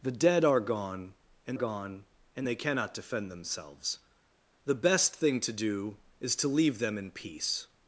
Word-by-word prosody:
The 130 - -1
dead 170 +7 +5
are 140 -5 +7
gone 95 -4 -5 0.3
and 130 +2 -5
gone 100 -6 -5 0.3
and 130 -1 -3
they 120 - 0
cannot 145 +1 -1
defend 100 -3 -6
themselves. 80 -5 -5 0.7
The 140 0 +2
best 180 +4 +5
thing 140 -6 +2
to 115 - 0
do 105 -1 -3 0.2
is 125 -1 +2
to 145 - +2
leave 145 -4 +3
them 105 -1 -1
in 95 -2 -8
peace!" - - -3
115 Hz, 170 wpm, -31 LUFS, 100-140 Hz, 0.7 s, are